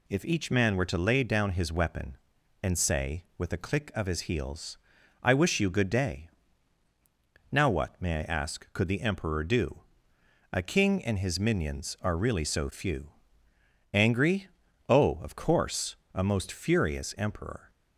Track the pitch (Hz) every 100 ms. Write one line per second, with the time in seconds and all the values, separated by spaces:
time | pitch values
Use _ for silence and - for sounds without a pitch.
0 | _ 98 - 165 - 127 113 92 90 87
1 | 92 131 113 107 101 90 80 82 82 -
2 | 65 64 _ _ _ _ 95 87 - 73
3 | 67 82 _ - 87 87 - 147 147 113
4 | 95 85 - 82 67 71 - - _ _
5 | _ _ - 135 170 - 98 98 98 117
6 | 135 69 80 _ _ _ _ _ _ _
7 | _ _ _ _ _ 135 147 85 64 -
8 | 90 78 76 82 73 - - - 90 95
9 | 117 92 82 78 80 123 78 - _ _
10 | _ _ _ _ _ 95 90 196 196 196
11 | - 101 95 87 107 101 76 69 - -
12 | 92 82 120 98 73 - 69 - 98 69
13 | 71 _ _ _ _ _ _ _ _ 101
14 | 110 117 151 190 - _ _ _ - 127
15 | 104 - - - - 170 - - - -
16 | _ - 95 101 - - - 170 95 69
17 | 69 - 104 - - - - _ _